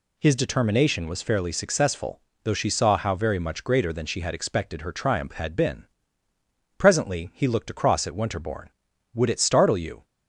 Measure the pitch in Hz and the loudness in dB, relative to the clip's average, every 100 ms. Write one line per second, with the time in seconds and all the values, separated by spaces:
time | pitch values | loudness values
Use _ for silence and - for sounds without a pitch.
0 | _ _ 156 127 127 139 113 107 151 - | _ _ 2 2 0 0 2 4 2 0
1 | 80 90 - 107 87 - - - 147 - | -6 -6 -2 -2 -2 -6 -6 0 0 0
2 | 53 - _ _ 110 104 107 - 113 95 | -8 -10 _ _ -4 -2 -2 2 2 2
3 | 101 92 113 95 82 80 - 131 87 80 | 0 0 0 0 -2 -6 0 0 0 -4
4 | 78 87 82 82 - 110 - 82 87 - | -6 -6 -6 -6 -2 -2 -4 -8 -8 -4
5 | 139 104 71 - 80 82 165 60 - _ | -2 -2 -4 -8 -6 -2 -2 -4 -16 _
6 | _ _ _ _ _ _ _ _ 190 160 | _ _ _ _ _ _ _ _ 4 6
7 | - 87 85 - 135 110 - - 139 87 | 0 -6 -6 -2 0 0 -2 0 2 2
8 | - 80 113 - 80 - - _ _ _ | 0 -4 -4 -4 -6 -10 -14 _ _ _
9 | _ 113 117 - - 131 180 101 80 55 | _ 0 0 2 4 4 4 2 -4 -10
10 | _ _ | _ _